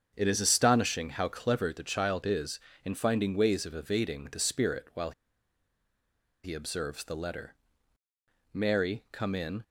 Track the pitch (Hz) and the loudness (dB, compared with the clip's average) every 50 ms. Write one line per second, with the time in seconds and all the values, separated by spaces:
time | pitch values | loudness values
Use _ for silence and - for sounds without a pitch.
0 | _ _ _ - 101 98 98 95 101 - - - - 120 123 117 101 - - 90 | _ _ _ 2 2 2 4 4 4 4 4 6 8 6 6 6 4 2 -2 -2
1 | 82 82 - - 90 87 - - - 120 120 120 98 82 78 - 80 - - 104 | -4 -6 -2 -2 -2 -2 -2 -2 0 0 2 2 0 -2 -2 -4 -6 -4 -2 0
2 | 98 98 95 90 - 101 101 82 - - - - - - - - _ 92 98 - | 0 0 0 0 0 0 -2 0 -2 -6 -8 -12 -14 -20 -20 -10 _ -6 -4 0
3 | - 113 113 110 104 98 95 98 107 110 98 87 - 85 78 80 73 - 101 110 | 2 2 2 2 2 0 4 4 4 4 4 2 -2 -6 -8 -8 -4 -2 0 0
4 | 113 87 76 69 71 - - - - - - - 123 87 - - - - _ 90 | 0 -2 -4 -8 -10 -10 -6 -2 -2 -2 0 2 0 0 0 -4 -8 -10 _ -6
5 | 85 80 - _ _ _ _ _ _ _ _ _ _ _ _ _ _ _ _ _ | -6 -6 -6 _ _ _ _ _ _ _ _ _ _ _ _ _ _ _ _ _
6 | _ _ _ _ _ _ _ _ - 92 82 76 73 - - 90 80 73 71 - | _ _ _ _ _ _ _ _ -10 -8 -8 -6 -6 -6 -4 -4 -4 -4 -6 -10
7 | - - 82 78 85 87 85 - - - - _ _ _ _ _ _ _ _ _ | -10 -8 -6 -6 -4 -6 -6 -8 -10 -12 -18 _ _ _ _ _ _ _ _ _
8 | _ _ _ _ _ _ _ _ _ _ - 98 107 104 107 101 92 90 104 110 | _ _ _ _ _ _ _ _ _ _ -4 0 2 2 4 4 2 0 -2 -4
9 | _ _ - - 113 98 95 95 85 78 92 110 113 _ | _ _ -8 -4 -4 -2 -2 -2 -2 -4 -6 -8 -8 _